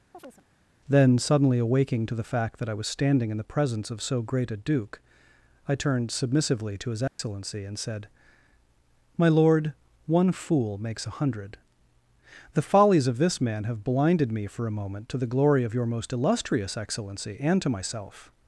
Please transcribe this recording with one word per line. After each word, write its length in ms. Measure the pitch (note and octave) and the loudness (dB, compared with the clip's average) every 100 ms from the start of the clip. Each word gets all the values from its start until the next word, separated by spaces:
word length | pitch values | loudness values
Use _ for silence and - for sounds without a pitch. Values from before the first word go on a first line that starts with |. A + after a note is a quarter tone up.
| _ F4 C4 - _ _ _ _ - | _ -20 -20 -20 _ _ _ _ 2
Then 300 | C#3 C3 B2 | 6 8 6
suddenly 400 | - D3 C#3 B2 | 4 4 4 2
awaking 480 | A#2 C3 C3+ A#2+ A2+ | 2 0 0 -2 -2
to 80 | A#2 | -4
the 80 | |
fact 360 | A#2 B2 A2+ - | -4 -4 -4 -6
that 100 | A2+ | -8
I 40 | |
was 140 | G#2+ G#2+ | -6 -8
standing 420 | - C#3 C#3 A2+ | -2 2 2 2
in 80 | G#2+ | -4
the 60 | |
presence 460 | - - D3 A2 G#2 | -4 -2 0 -2 -6
of 120 | A2 | -10
so 200 | - B2+ | -4 -4
great 300 | A2 C3 A#2+ | -2 -4 -4
a 60 | G#2+ | -6
duke, 420 | B2+ D3 G2+ - _ _ _ _ _ _ - | -2 -2 -2 -14 _ _ _ _ _ _ -4
I 80 | C#3 | -2
turned 360 | D3 B2+ A#2 | 0 0 -2
submissively 640 | - B2+ D3 - B2 A2 G2+ | -4 0 0 0 -2 -4 -6
to 100 | B2 | -6
his 140 | A2 | -4
Excellency 600 | C3+ - A#2 G2 G2 G#2+ | -6 -6 -8 -8 -10 -10
and 160 | G2 G#2 | -10 -10
said: 280 | - G#2+ G#2 _ _ _ _ _ _ _ _ _ _ - | -8 -8 -12 _ _ _ _ _ _ _ _ _ _ 2
"My 140 | E3 | 4
lord, 420 | D#3 D#3+ D#3+ D3+ - _ _ - | 6 6 4 0 -8 _ _ 0
one 280 | E3+ F#3 | 2 4
fool 420 | - - D#3 A2 G2+ | 0 0 0 0 -4
makes 300 | A2+ A2+ A2+ | -8 -8 -10
a 100 | - | -2
hundred; 400 | D3 A2 G2 - _ _ _ _ _ _ _ - - | -2 -2 -10 -18 _ _ _ _ _ _ _ -20 -4
the 80 | - | -4
follies 460 | - G3 G#3 F3+ B2+ | 4 6 8 6 4
of 100 | A#2 | 2
this 220 | F3 - | 0 2
man 240 | B2 G#2+ | -2 -2
have 220 | A2 A2+ A2+ | -6 -6 -2
blinded 440 | B2+ D3+ F3 B2+ | 2 4 4 2
me 160 | A2 G2+ | -2 -6
for 220 | - A2+ | -6 -6
a 100 | G#2+ | -4
moment 300 | G2+ G2+ A#2 | -6 -10 -8
to 100 | C3+ | -6
the 80 | B2 | -2
glory 380 | B2+ D3 C#3+ | 2 4 4
of 100 | A#2 | 2
your 120 | A#2+ A#2 | -2 -2
most 260 | A#2 - | -4 -4
illustrious 640 | B2 C#3+ A#3 - C3+ F#2+ - | -2 0 0 0 -2 -2 -8
Excellency 640 | G#2 - G2+ G2+ G#2+ G2+ | -8 -8 -8 -10 -12 -4
and 220 | C#3+ F#3 | 0 2
to 80 | D3+ | 2
myself. 640 | G2+ - A#2 G2 - - _ | -2 -6 -10 -12 -18 -20 _